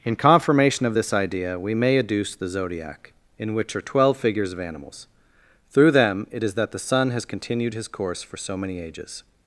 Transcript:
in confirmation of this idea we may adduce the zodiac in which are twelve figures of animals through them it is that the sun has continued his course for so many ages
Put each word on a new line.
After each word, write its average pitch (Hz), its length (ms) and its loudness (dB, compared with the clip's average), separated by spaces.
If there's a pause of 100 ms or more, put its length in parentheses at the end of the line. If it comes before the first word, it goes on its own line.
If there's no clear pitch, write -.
in 117 120 -2
confirmation 143 720 4
of 110 80 -2
this 110 200 0
idea 92 460 -2
we 104 160 -4
may 127 260 2
adduce 104 360 -2
the 95 100 -6
zodiac 87 680 -8 (240)
in 110 160 -6
which 110 220 -4
are 101 60 -4
twelve 135 360 2
figures 101 360 0
of 90 80 -8
animals 78 480 -12 (640)
through 151 180 8
them 107 400 4
it 113 120 -6
is 101 120 -2
that 110 160 -2
the 95 80 -8
sun 131 320 0
has 120 140 -4
continued 117 500 -4
his 113 140 -8
course 92 340 -6
for - 160 -16
so - 180 -10
many 95 240 -6
ages - 440 -12 (220)